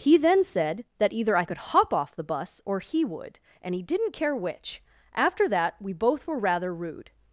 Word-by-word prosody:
He 310 +4 +8
then 350 +4 +6
said 175 - -1
that 210 -2 +2
either 225 -4 +2
I 175 - +3
could 175 0 -7
hop 385 +6 +3
off - - -1
the - - -7
'bus - - -5
or 195 -1 -2
he 320 - -1
would, - - -7 0.2
and 180 0 -5
he 180 - -5
didn't 395 - -1
care 300 -2 -1
which. 270 - -6 0.3
After 415 -3 +3
that 170 - +1
we 195 -1 -7
both 245 - +1
were 315 -5 -4
rather 180 -3 0
rude. 170 -2 -10
225 Hz, 215 wpm, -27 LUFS, -, 0.3 s, He